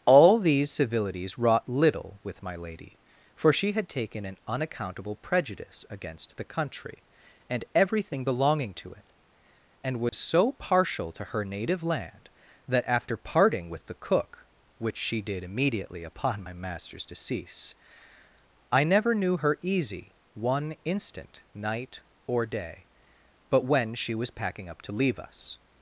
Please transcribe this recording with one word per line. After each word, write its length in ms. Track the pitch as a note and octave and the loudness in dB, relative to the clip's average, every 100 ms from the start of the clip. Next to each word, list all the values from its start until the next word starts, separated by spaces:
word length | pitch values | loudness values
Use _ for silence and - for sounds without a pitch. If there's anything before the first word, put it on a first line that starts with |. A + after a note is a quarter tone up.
All 340 | - C#3 E3+ A3+ | 12 12 12 8
these 320 | F3+ C#3 C#3+ | 4 2 2
civilities 680 | - B2 A2+ G2+ F2+ F#2+ - | 0 0 0 -2 -4 -6 0
wrought 320 | A#2 G#2+ - | 2 2 2
little 500 | B2 D#3 E2 F2+ G2 | 2 2 2 -12 -12
with 180 | G2+ - | -12 -8
my 140 | F#2+ | -10
lady, 440 | F2 E2+ E2 E2 _ _ _ _ | -8 -10 -12 -16 _ _ _ _
for 180 | - D#3 | 2 4
she 200 | D3 G3+ | 4 0
had 140 | G3+ F#3+ | -2 -4
taken 380 | C3+ A2+ A2 | -6 -6 -6
an 120 | G2 F#2+ - | -10 -10 -6
unaccountable 680 | B2 D#3+ - F#2+ F#2 G2+ | -4 -4 -6 -8 -6 -8
prejudice 680 | G#2 - F3+ C3 G2+ - - - | -10 0 0 0 -10 -12 -12 -12
against 460 | G2+ E2 E2 - - | -10 -12 -10 -14 -10
the 60 | |
country, 600 | - - D3+ - - - _ _ - _ _ | -8 -6 -6 -8 -14 -18 _ _ -20 _ _
and 180 | B2 - | -6 0
everything 480 | E3+ F#3+ A3 - C#3 | 2 4 2 -2 -4
belonging 500 | B2+ B2+ C#3 D3+ A#2 | -2 2 2 2 -2
to 160 | F2+ F#2 | -8 -14
it, 200 | F2+ - _ _ _ _ _ _ _ | -16 -20 _ _ _ _ _ _ _
and 160 | C3 B2 | -4 0
was 180 | A#2+ - | 0 0
so 360 | - E3 A#3 | 2 4 2
partial 580 | - - F#3 F#3 - E2 | -2 2 2 2 -4 -8
to 140 | - | -8
her 200 | G2+ A2 | -6 -4
native 380 | G2+ G2 A#2 F3+ | -4 -4 -2 -2
land, 460 | E3 D3+ E2 - - _ - - - | -2 -4 -6 -14 -20 _ -20 -20 0
that 200 | B2 A#2+ | 0 2
after 300 | B2 - A#2 | -2 0 -8
parting 520 | - D#3+ G#3 G2 E2+ | 0 4 4 2 -6
with 160 | D#2+ | -10
the 80 | - | -10
cook, 540 | - - F#3 - - - _ _ _ | -12 0 0 0 -14 -20 _ _ _
which 200 | A2+ - | -6 -4
she 240 | - A2+ | -4 -4
did 220 | G#2 F#2+ | -4 -6
immediately 600 | F2 G#2 C#3 A2 - F2+ | -6 -2 0 0 -6 -10
upon 420 | E2 - C3+ G#2 | -12 -4 -2 -2
my 100 | F2+ | -8
master's 540 | F2 F#2 E2+ - F2 - | -8 -8 -8 -10 -12 -12
decease, 680 | - - A2 - - - - - - - - - _ _ _ _ | -10 -4 -4 -4 -6 -8 -10 -20 -20 -20 -20 -20 _ _ _ _
I 140 | B2+ | 2
never 300 | D#3 G3 A3 | 4 4 2
knew 240 | A3 F#3 F3+ | 0 2 2
her 200 | D3+ D3 | 2 0
easy 540 | F3+ F#3+ B2 F2+ - _ _ | 0 0 0 -6 -12 _ _
one 420 | G#2+ A#2 C3+ D3+ D#3 | -4 0 0 -2 -6
instant, 580 | D#3+ G3 - - - - _ | -4 -2 -4 -8 -16 -20 _
night 480 | G#2 G#2+ A#2 B2+ - _ _ - | -6 -4 -4 -6 -16 _ _ -2
or 200 | B2 A2+ | 0 0
day, 400 | A2 E2+ E2+ _ _ _ _ _ _ _ | -4 -6 -12 _ _ _ _ _ _ _
but 140 | C3 | 2
when 300 | B2+ C#3 A2+ A#2 | 4 2 2 -4
she 180 | - | -4
was 160 | A2+ A#2+ | -2 -4
packing 380 | - G2+ - F2+ | -4 -6 -6 -12
up 120 | E2 | -12
to 100 | - | -6
leave 260 | G#2 C3+ G#2 | 2 2 2
us. 400 | E2+ - - - _ _ | -8 -10 -10 -12 _ _